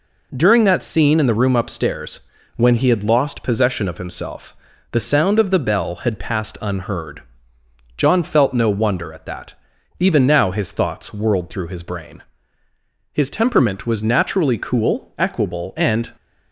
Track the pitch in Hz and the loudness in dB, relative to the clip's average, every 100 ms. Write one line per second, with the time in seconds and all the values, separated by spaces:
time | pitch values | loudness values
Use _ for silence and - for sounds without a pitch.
0 | _ _ _ 127 175 233 214 160 - 165 | _ _ _ 0 4 6 4 2 0 2
1 | 147 160 135 110 131 123 - - 117 78 | 4 4 2 2 2 2 0 -2 -2 -2
2 | 76 - _ _ _ - 120 117 127 110 | -10 -12 _ _ _ 2 4 4 2 2
3 | 104 117 143 - - 113 131 - 95 87 | 2 2 0 -4 -4 0 0 0 -6 -4
4 | 90 - 80 71 - - _ _ _ - | -8 -8 -10 -10 -16 -20 _ _ _ -2
5 | - 147 175 214 196 180 113 101 87 90 | 0 2 2 2 2 0 0 -2 -2 -4
6 | 123 107 - 113 107 - 107 98 90 90 | -4 -4 -4 -4 -4 -6 -4 -4 -4 -6
7 | 78 73 - - _ _ _ _ _ - | -6 -14 -20 -20 _ _ _ _ _ 0
8 | 143 180 165 151 139 123 113 101 107 92 | 2 2 2 2 2 2 0 2 0 -2
9 | 80 78 - 69 - - _ _ _ _ | -6 -10 -10 -12 -12 -20 _ _ _ _
10 | 185 151 131 147 98 95 95 - 90 82 | 2 4 4 4 2 0 -4 -2 -2 -2
11 | - 104 110 98 87 101 85 90 82 87 | -8 -2 0 0 -2 -8 -6 -8 -8 -10
12 | 76 80 - _ _ _ _ _ _ _ | -10 -20 -20 _ _ _ _ _ _ _
13 | _ - 135 - 240 - 117 98 117 110 | _ -2 -2 0 2 2 2 -2 -2 -2
14 | 110 127 185 190 147 113 - 123 113 240 | 0 0 0 0 0 0 0 0 0 -2
15 | - - 185 - 98 87 90 - 160 110 | -6 -4 -4 -2 -4 -4 -8 -2 0 0
16 | 120 - _ _ _ | -4 -12 _ _ _